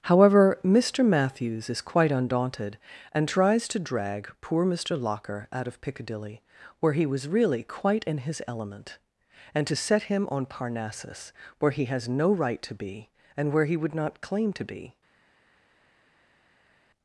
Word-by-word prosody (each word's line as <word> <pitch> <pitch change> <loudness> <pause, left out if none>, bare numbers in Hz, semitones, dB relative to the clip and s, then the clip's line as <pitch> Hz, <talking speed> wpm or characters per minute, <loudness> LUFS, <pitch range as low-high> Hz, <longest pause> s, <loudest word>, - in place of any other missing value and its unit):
However, 195 +2 +8
Mister 240 +7 +4
Matthews 130 - +1
is 120 - -3
quite 165 -3 +3
undaunted 125 -5 -2 0.3
and 155 0 0
tries 200 +7 +4
to 225 - -3
drag 105 - -5
poor 165 +2 0
Mister 175 -1 -1
Locker 105 -3 -6
out 125 0 -6
of 125 - -10
Piccadilly, 110 -6 -10 0.4
where 160 -2 +3
he 165 +2 +2
was 140 -1 -3
really 220 +6 +2
quite 205 +2 -1
in 160 -1 -2
his 150 +3 -6
element, 110 -4 -10 0.6
and 150 -1 0
to 150 - 0
set 210 +8 +2
him 200 -1 -1
on 135 -2 -3
Parnassus 115 -5 -9 0.3
where 150 -1 +3
he 140 0 -2
has 125 -2 -4
no 150 +9 +2
right 155 - -1
to - - -8
be 105 +1 -12 0.3
and 145 0 -1
where 155 0 +4
he 170 +3 0
would 160 -1 -3
not 155 -1 -4
claim 205 +1 -2
to - - -8
be. - - -14
145 Hz, 160 wpm, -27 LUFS, 120-175 Hz, 0.6 s, However